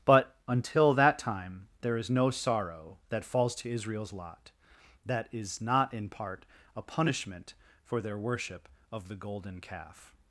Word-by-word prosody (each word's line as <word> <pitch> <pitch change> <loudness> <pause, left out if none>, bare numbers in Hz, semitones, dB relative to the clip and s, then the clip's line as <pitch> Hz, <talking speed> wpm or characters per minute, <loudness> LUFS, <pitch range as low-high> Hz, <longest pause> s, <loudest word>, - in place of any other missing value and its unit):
But 135 0 +8
until 140 +5 +5
that 145 +2 +7
time 95 -7 -7
there 120 -1 0
is 115 +1 -5
no 125 +1 +4
sorrow 95 -9 -2
that 110 -1 -3
falls 120 -1 +1
to 120 -1 -7
Israel's 110 -3 -5
lot 85 -4 -14 0.5
that 115 -1 -2
is 110 -6 -7
not 130 +3 +3
in 105 -3 -7
part - - -9 0.3
a - - -8
punishment 130 - -2 0.3
for 120 -1 -2
their 105 -2 -6
worship 120 +3 -5 0.2
of 110 -5 -9
the 105 - -10
Golden 100 -2 -10
Calf. - - -14
115 Hz, 155 wpm, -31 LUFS, 100-125 Hz, 0.5 s, But